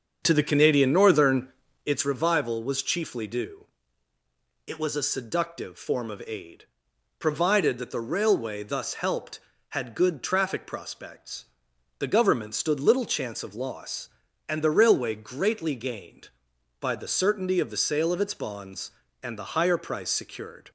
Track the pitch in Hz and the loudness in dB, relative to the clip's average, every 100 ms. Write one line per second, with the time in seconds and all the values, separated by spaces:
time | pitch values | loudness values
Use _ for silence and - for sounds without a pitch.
0 | _ _ - 151 147 143 151 143 131 165 | _ _ 2 2 2 6 6 6 4 6
1 | 202 147 139 131 127 _ _ _ - 143 | 6 6 4 2 -2 _ _ _ -4 -2
2 | 143 127 165 165 117 113 117 135 - 180 | -2 0 0 0 0 -4 -2 -4 -4 -4
3 | 156 120 107 120 101 - - _ _ _ | -4 -6 -4 -4 -6 -10 -20 _ _ _
4 | _ _ _ _ _ _ - 160 156 143 | _ _ _ _ _ _ -14 -4 -2 -2
5 | 127 139 117 170 170 - 98 87 - 127 | -2 -4 -2 -2 -2 -6 -10 -8 -2 -2
6 | 113 98 110 107 85 82 - _ _ _ | -2 -6 -6 -8 -8 -18 -20 _ _ _
7 | _ _ 160 143 180 208 151 123 123 123 | _ _ -2 2 2 4 2 0 -4 -4
8 | 117 180 220 180 113 104 107 135 - - | -2 0 4 2 2 -6 -4 -4 -4 -4
9 | 190 139 - - _ _ _ 143 123 110 | -2 -2 -6 -18 _ _ _ -6 -6 2
10 | 180 147 - 190 190 135 - 101 85 - | 2 2 -2 0 0 -4 -6 -10 -8 -12
11 | 92 - - - - _ _ _ _ _ | -14 -16 -14 -16 -16 _ _ _ _ _
12 | 135 202 214 131 107 - - 143 151 254 | 2 4 4 2 -2 -4 0 2 4 4
13 | 220 - 127 110 110 104 131 85 - - | 2 -4 -4 -6 -10 -6 -6 -8 -10 -10
14 | - _ _ _ - 156 151 160 226 165 | -12 _ _ _ -6 0 2 6 6 6
15 | 120 107 107 127 202 220 160 127 123 110 | 4 -4 -8 0 0 0 -4 -2 -4 -6
16 | 87 - - _ _ _ _ _ 131 113 | -12 -20 -20 _ _ _ _ _ -4 -4
17 | 104 - 190 208 185 185 131 104 - 147 | -2 0 2 2 0 0 0 -2 0 0
18 | 165 175 196 - 117 101 98 95 - _ | 0 0 -2 -4 -6 -6 -10 -12 -14 _
19 | _ _ 123 107 98 160 180 175 - 113 | _ _ -10 -8 -6 0 2 0 -2 -8
20 | 92 - 104 - 95 85 - | -4 -6 -6 -12 -12 -12 -20